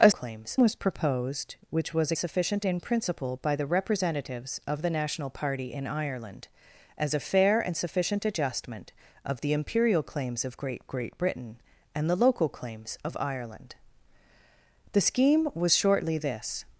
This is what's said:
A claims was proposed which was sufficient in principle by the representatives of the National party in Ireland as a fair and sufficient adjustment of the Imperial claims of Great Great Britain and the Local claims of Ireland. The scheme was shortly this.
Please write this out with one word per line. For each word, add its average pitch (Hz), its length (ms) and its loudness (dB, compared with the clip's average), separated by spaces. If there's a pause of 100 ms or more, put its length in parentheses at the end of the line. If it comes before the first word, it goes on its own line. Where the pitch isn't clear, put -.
A 214 60 12
claims 110 520 0
was 233 140 6
proposed 135 800 -2 (160)
which 156 240 -2
was 160 220 2
sufficient 180 480 0
in 180 160 0
principle 151 640 -2
by 147 120 2
the 143 120 -2
representatives 151 1000 -2
of 151 140 -2
the 170 80 0
National 151 400 -2
party 131 420 -4
in 139 140 -6
Ireland 123 600 -6 (500)
as 151 160 -2
a 147 60 0
fair 196 420 4
and 170 160 -4
sufficient 185 480 -2
adjustment 131 680 -4 (320)
of 131 180 -4
the 147 120 0
Imperial 185 480 2
claims 127 440 -4
of 127 120 -8
Great - 300 -6
Great 123 320 -6
Britain 120 400 -4 (360)
and 151 140 0
the 175 80 2
Local 226 320 4
claims 110 560 -10
of 131 160 -4
Ireland. 127 540 -6 (1160)
The 202 100 4
scheme 294 520 4
was 170 220 2
shortly 165 400 2
this. 135 480 -6 (140)